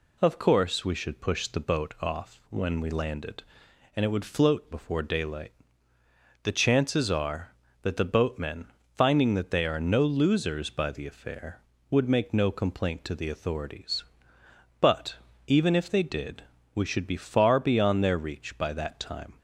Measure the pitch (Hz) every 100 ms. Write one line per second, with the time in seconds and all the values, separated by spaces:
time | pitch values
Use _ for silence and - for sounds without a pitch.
0 | _ _ 170 - - 117 92 - 92 87
1 | - - - 85 - 85 76 80 76 -
2 | 82 78 - - _ 107 90 82 80 80
3 | 78 76 73 - - - _ _ _ -
4 | 107 107 - - 151 151 _ 80 - 82
5 | 76 80 78 76 - _ _ _ _ _
6 | _ _ _ _ - 98 - 127 139 156
7 | 113 80 73 76 87 _ _ _ 98 92
8 | 95 113 120 - 78 82 87 _ _ -
9 | 131 147 127 98 92 90 82 80 82 113
10 | 147 139 156 214 90 76 76 - 73 71
11 | 71 - - - 80 - _ _ _ 139
12 | 127 127 - 107 101 - 95 - 90 82
13 | - 85 78 76 90 78 71 - - -
14 | - _ _ _ - - _ _ 151 -
15 | - - - _ - 143 170 175 170 202
16 | 160 78 71 - - _ _ - 98 -
17 | 90 87 - 110 107 131 135 117 104 98
18 | 98 87 78 71 - - 76 76 78 -
19 | - 71 71 -